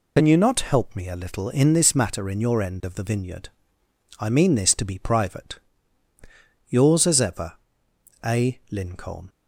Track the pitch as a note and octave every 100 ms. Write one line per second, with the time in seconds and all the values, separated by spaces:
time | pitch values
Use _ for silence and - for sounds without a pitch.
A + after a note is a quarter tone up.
0 | _ - D3+ D#3+ A3 B3+ - C3 - G2
1 | F2+ F2+ F2+ - G2+ C#3+ C#3+ D#3+ - C#3
2 | A2 - G2 G2 A#2+ A#2 F#2+ F#2 F#2 F2
3 | F#2+ G#2+ F#2 E2+ - _ _ _ _ _
4 | _ - A2 B2+ F#3 B2+ F2+ - F#2+ F#2+
5 | - A2+ G2 - - - _ _ _ _
6 | _ _ - _ _ _ _ B2 C#3+ E3
7 | F3 D3 G#2 - E2 - _ _ _ _
8 | _ _ A2+ A#2+ B2+ B2+ _ G2+ F#2 F2+
9 | - E2+ F2 _